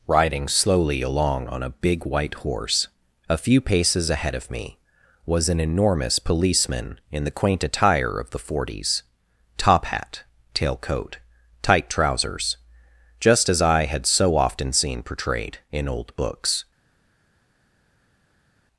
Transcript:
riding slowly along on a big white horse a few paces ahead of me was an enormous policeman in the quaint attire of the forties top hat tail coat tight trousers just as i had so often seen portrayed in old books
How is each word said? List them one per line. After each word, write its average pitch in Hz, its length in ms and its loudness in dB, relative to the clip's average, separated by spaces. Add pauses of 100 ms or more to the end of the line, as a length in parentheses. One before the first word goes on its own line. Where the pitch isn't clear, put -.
riding 78 400 2
slowly 78 540 2
along 67 460 0
on 64 160 -8
a 65 60 -6
big 87 360 -2
white 71 300 -2
horse - 520 -4 (420)
a - 80 2
few 131 240 4
paces 87 480 2
ahead 73 260 -2
of - 140 -8
me - 300 -10 (460)
was 85 220 0
an 85 120 2
enormous 80 600 2
policeman 82 800 0 (120)
in 73 120 -4
the 73 80 -2
quaint 98 320 0
attire 69 560 2
of 58 120 -10
the - 80 -8
forties 62 640 -6 (540)
top 90 280 4
hat - 380 -10 (320)
tail 67 200 -2
coat - 440 -6 (420)
tight 92 260 4
trousers - 720 -2 (600)
just 113 280 4
as 87 140 2
i 80 240 4
had 71 220 -4
so 90 280 2
often 67 380 0
seen 62 300 -2
portrayed - 560 -6 (140)
in 73 160 -2
old 60 260 -8
books - 500 -4 (2250)